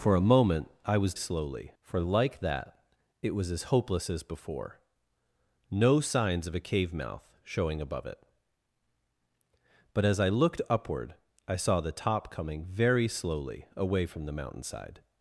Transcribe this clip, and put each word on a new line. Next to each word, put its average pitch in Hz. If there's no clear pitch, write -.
For 101
a 92
moment 104
I 104
was 98
slowly, 71
for -
like 101
that, -
it 98
was 92
as 85
hopeless 107
as 82
before, 76
no 120
signs 95
of 85
a 87
cave 90
mouth 62
showing 80
above 69
it. -
But 101
as 104
I 92
looked 139
upward, 76
I 92
saw 90
the 80
top 110
coming 78
very 117
slowly 73
away 92
from 80
the 73
mountainside. 62